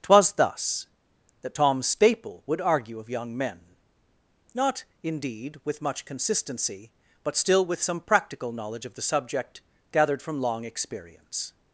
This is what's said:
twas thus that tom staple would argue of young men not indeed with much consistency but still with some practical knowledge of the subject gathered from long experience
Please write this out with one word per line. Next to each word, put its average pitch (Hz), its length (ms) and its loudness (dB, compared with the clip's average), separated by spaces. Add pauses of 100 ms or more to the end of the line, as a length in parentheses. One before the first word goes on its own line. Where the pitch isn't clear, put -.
twas 196 300 8
thus - 540 -2 (540)
that - 140 -10
tom 139 280 2
staple 123 640 2
would 165 160 -2
argue 120 380 0
of 110 100 -14
young 117 260 -6
men 101 400 -6 (760)
not 262 320 -2 (180)
indeed 139 640 -6
with 147 160 -4
much 139 240 -4
consistency 120 880 -6 (280)
but - 140 -4
still 190 300 4
with 170 160 -4
some 170 180 -2
practical 131 540 0
knowledge 113 320 -8
of 110 80 -12
the 120 80 -12
subject 135 580 -2 (320)
gathered 147 300 2
from 151 180 -4
long 117 240 -2
experience - 880 -10 (220)